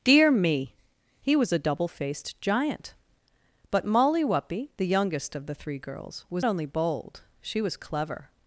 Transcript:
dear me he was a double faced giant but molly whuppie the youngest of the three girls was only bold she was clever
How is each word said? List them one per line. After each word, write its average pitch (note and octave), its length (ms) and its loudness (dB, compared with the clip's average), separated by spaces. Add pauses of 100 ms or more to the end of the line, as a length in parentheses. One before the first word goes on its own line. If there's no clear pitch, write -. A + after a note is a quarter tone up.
dear D4 280 8
me D#3+ 420 2 (480)
he C#4+ 140 0
was B3+ 180 2
a E3 60 2
double D3 280 -2
faced - 540 -8
giant A#3+ 540 -2 (720)
but F#3+ 160 0
molly C4+ 380 2
whuppie G#3 540 -2
the F#3+ 100 -2
youngest F#3 480 0
of C#3 100 -8
the D3 100 -6
three C#3+ 220 -8
girls - 520 -12
was F3+ 160 -4
only F#3 220 0
bold D#3+ 560 -4 (180)
she - 220 -4
was G3 140 -4
clever D3+ 540 -6 (160)